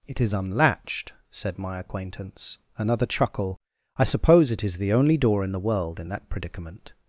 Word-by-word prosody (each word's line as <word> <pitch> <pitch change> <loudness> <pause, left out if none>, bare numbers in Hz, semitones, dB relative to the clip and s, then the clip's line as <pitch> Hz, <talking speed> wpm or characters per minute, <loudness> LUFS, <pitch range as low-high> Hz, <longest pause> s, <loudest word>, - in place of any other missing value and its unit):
"It 135 -2 -11
is 115 -4 +2
unlatched," 95 -2 +1 0.2
said - - -3
my 95 -1 -7
acquaintance, 95 +1 -8 0.2
another 115 +2 0
chuckle. 95 -5 -1 0.4
"I - - +5
suppose 165 -5 +6
it 110 -1 -3
is 95 -4 -1
the 100 +2 -1
only 145 +7 +5
door 110 -8 +2
in 95 - -4
the 95 - -4
world 95 -5 -2
in 85 0 -10
that 100 +2 -9
predicament." 85 -1 -11
100 Hz, 180 wpm, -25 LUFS, 95-115 Hz, 0.4 s, suppose